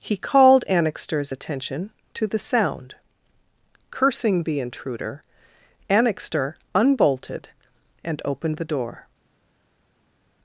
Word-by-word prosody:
He 210 - -2
called 265 +4 +7
Annixter's 155 -5 -1
attention 140 +6 -6 0.2
to 220 - -2
the 220 - -2
sound. - - -1 0.9
Cursing 225 -9 +1
the 150 -3 -2
intruder, 125 -1 -7 0.6
Annixter 195 - +1 0.2
unbolted 215 - +2 0.6
and 160 -3 -5
opened 155 +3 -3
the 165 - -5
door. 130 -7 -5
165 Hz, 90 wpm, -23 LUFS, 140-215 Hz, 0.9 s, called